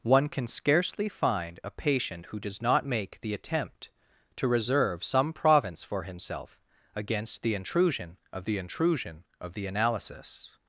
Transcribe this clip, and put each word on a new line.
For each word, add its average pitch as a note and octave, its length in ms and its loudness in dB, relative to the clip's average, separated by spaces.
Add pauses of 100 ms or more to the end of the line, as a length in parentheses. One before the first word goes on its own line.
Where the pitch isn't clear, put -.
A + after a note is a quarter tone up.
One C3+ 260 6
can B2 180 -4
scarcely F3+ 640 0
find F2+ 540 -2
a - 60 -6
patient A#2+ 580 -2
who G#2+ 120 -6
does G2+ 220 -6
not C3 240 2
make A#2 360 -4
the G#2+ 120 -4
attempt - 560 -6 (480)
to C3 100 0
reserve A#2 560 2
some C#3 280 2
province C#3 520 4
for F#2+ 200 -4
himself F2 540 0 (380)
against G#2+ 480 -4
the A2+ 100 2
intrusion F#2+ 640 0 (160)
of F#2+ 120 -6
the G#2+ 100 0
intrusion F#2 680 0 (160)
of F2 120 -8
the G2 120 -4
analysis. - 920 -2 (120)